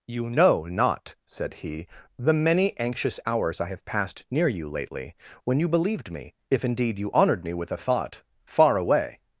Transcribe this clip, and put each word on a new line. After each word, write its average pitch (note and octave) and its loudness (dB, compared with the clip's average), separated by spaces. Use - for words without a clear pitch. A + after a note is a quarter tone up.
"You A#2 -4
know B2 4
not," F#2 0
said - -6
he, D#2 -8
"the C3 2
many E3 2
anxious A#2+ -2
hours G#2 0
I F2 -2
have F#2 -10
passed - -4
near D#3 2
you F2 -2
lately, C#2+ -8
when B2+ 0
you E3+ 0
believed E3+ 0
me, D2 -10
if B2+ 2
indeed A#2+ 0
you G2+ -4
honoured C#3 2
me E2+ -2
with F2 -4
a F2+ -2
thought, - -4
far C#3+ 4
away. F#2 0